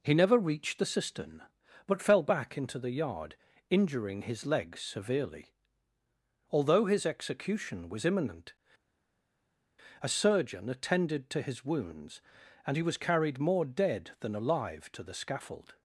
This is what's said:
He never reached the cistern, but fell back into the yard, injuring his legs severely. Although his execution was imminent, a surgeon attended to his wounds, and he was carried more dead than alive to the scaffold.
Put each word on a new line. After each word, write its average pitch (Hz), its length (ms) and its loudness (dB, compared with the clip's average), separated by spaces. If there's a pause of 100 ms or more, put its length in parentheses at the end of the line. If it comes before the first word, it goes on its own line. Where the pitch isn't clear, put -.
He 147 120 2
never 196 240 8
reached 156 420 -2
the 190 60 2
cistern, 80 580 -6 (420)
but 190 160 0
fell 202 200 8
back 147 340 0
into 131 240 -4
the 123 120 -4
yard, 113 440 -4 (340)
injuring 127 540 2
his 117 220 -6
legs 101 360 -2
severely. 104 720 -4 (1000)
Although 160 340 4
his 196 200 2
execution 139 840 -4
was 107 160 -4
imminent, 135 480 0 (1500)
a 139 60 -4
surgeon 131 640 2
attended 156 600 0
to 147 100 -2
his 131 240 -6
wounds, 82 560 -6 (440)
and 143 100 0
he 160 60 0
was 165 160 -2
carried 156 420 2
more 170 260 2
dead 127 540 -2
than 107 160 -4
alive 110 560 -2
to - 100 -12
the - 120 -12
scaffold. - 600 -10 (220)